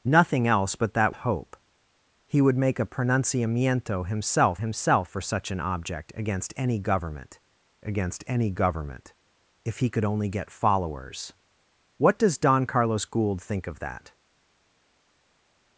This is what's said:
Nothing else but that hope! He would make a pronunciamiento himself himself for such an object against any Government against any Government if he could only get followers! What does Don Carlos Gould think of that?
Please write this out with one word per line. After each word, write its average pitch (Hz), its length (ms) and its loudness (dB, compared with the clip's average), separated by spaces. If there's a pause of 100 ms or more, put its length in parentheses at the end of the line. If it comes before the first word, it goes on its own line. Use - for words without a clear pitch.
Nothing 139 440 4
else 101 280 2
but 110 200 -2
that 110 200 4
hope! - 460 -6 (680)
He 143 140 0
would 135 160 4
make 131 240 0
a 107 60 0
pronunciamiento 123 1200 0
himself 107 520 0
himself 110 480 0
for - 140 -8
such - 300 -6
an 92 100 -4
object 85 560 -6
against 101 400 -4
any 123 220 -2
Government 90 600 -4 (460)
against 98 420 -4
any 117 240 0
Government 80 640 -2 (540)
if 107 140 -8
he 123 100 2
could 110 140 0
only 104 260 0
get 92 200 -6
followers! 80 840 -2 (640)
What 175 200 4
does 190 200 2
Don 131 280 4
Carlos 113 380 0
Gould 104 380 0
think 98 240 -6
of 80 140 -10
that? 64 320 -12 (1700)